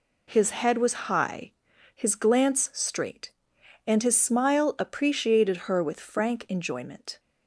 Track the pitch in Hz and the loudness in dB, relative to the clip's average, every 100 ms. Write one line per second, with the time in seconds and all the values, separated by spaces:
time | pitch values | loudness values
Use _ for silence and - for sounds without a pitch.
0 | _ _ _ 226 202 - 247 240 240 - | _ _ _ 2 2 0 0 2 0 -2
1 | - 180 - 82 - _ _ _ - _ | -2 0 0 -4 -16 _ _ _ -20 _
2 | 220 - 220 247 269 269 - - - - | -4 2 4 4 4 0 -4 -4 -6 -4
3 | 123 - - _ _ _ - - - 220 | -6 -8 -20 _ _ _ -20 -12 0 2
4 | 240 233 - 240 269 285 302 - 185 - | 2 2 2 2 2 2 0 -2 -8 -2
5 | 294 277 233 220 196 175 - 185 156 - | -2 0 2 4 2 -2 -2 -2 -2 -6
6 | - - 220 233 - 185 170 123 135 139 | -8 -4 -2 -4 -6 -6 -4 -8 -10 -14
7 | - - _ _ | -16 -18 _ _